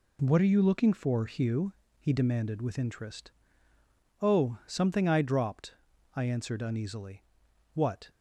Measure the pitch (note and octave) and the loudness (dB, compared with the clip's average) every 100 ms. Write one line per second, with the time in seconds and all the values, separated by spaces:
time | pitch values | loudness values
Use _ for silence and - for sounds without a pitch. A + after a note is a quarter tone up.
0 | _ - C3+ E3 G3 G3+ F#3+ F#3+ A3+ F#3+ | _ -4 2 4 4 4 4 4 2 2
1 | C#3+ A#2+ A2+ - B2 A#2+ F#3+ _ _ _ | -2 -2 -2 -2 -2 0 -4 _ _ _
2 | - B2+ B2 A#2+ A2 G#2+ A#2+ B2 B2 - | -2 0 0 0 -4 -4 -6 -4 -6 -6
3 | G#2+ - - _ _ _ _ _ _ _ | -14 -14 -20 _ _ _ _ _ _ _
4 | _ _ G#3 G3+ B2+ A#2 - - F#3 G3+ | _ _ 2 4 2 -4 -10 0 0 2
5 | F3+ D#3 C#3 C3+ A2 - - _ _ _ | 2 2 2 0 -2 -6 -20 _ _ _
6 | _ - B2 A#2+ - A2 A2+ A2 G#2 A2 | _ -6 -4 -4 -4 -6 -4 -4 -6 -8
7 | G2 F#2+ _ _ _ _ _ D#3 C#3+ F#2+ | -12 -18 _ _ _ _ _ -2 -2 -2
8 | - _ | -18 _